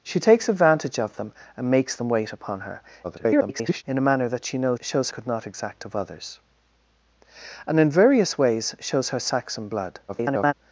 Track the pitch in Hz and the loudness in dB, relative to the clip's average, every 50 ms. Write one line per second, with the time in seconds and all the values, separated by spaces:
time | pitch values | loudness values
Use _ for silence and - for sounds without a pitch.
0 | _ - - 180 - 220 226 233 - - 208 175 175 160 160 151 - 139 - - | _ -4 -4 0 6 6 6 6 6 -2 2 4 6 6 6 4 0 -4 -4 -4
1 | 110 104 _ - 107 107 _ - - - _ - 127 123 131 131 131 - - - | -4 -4 _ -10 -10 -10 _ -20 -20 -20 _ -6 0 2 2 2 2 0 -4 -6
2 | 120 120 120 113 110 107 - - - - 101 95 98 98 95 - _ - - - | -2 0 0 0 -2 -4 -10 -12 -8 -8 -8 -8 -8 -12 -12 -14 _ -20 -20 -12
3 | - 90 - - - 113 - 294 - - - - 117 165 175 - - - 131 131 | -12 -12 -12 -2 0 2 2 2 2 0 -4 -6 -4 -4 -4 -4 -4 -4 -2 0
4 | 135 139 139 131 127 117 123 117 - - - 127 131 127 123 117 - - - 139 | 2 2 2 2 0 -2 -4 -6 -6 -6 -4 -2 0 0 -2 -2 -4 -2 -2 -2
5 | 127 - - - 110 120 117 113 - 107 95 - 117 101 - _ - 104 - 104 | -2 -2 -6 -10 -6 -6 -6 -6 -6 -10 -10 -10 -10 -10 -10 _ -16 -8 -6 -6
6 | 95 82 82 80 - - - _ _ _ _ _ _ _ _ _ _ _ _ _ | -6 -6 -10 -16 -16 -18 -18 _ _ _ _ _ _ _ _ _ _ _ _ _
7 | _ _ _ _ _ _ _ - - - - - - - 160 160 156 151 143 175 | _ _ _ _ _ _ _ -20 -20 -20 -18 -14 -6 0 4 4 4 6 6 6
8 | 202 262 285 240 190 - - - 139 123 113 113 110 - - _ - - - 135 | 6 6 6 4 2 2 2 2 2 2 2 0 -2 -6 -10 _ -8 -2 -2 -2
9 | 127 - - 123 - - - 123 - - - - 110 101 110 104 95 87 _ - | -2 -2 -4 -4 -4 -2 -2 -2 -4 -6 -10 -10 -8 -6 -6 -6 -6 -6 _ -14
10 | _ - 98 - 117 135 139 107 120 147 147 _ _ _ | _ -10 -6 -4 -2 -2 0 2 0 0 0 _ _ _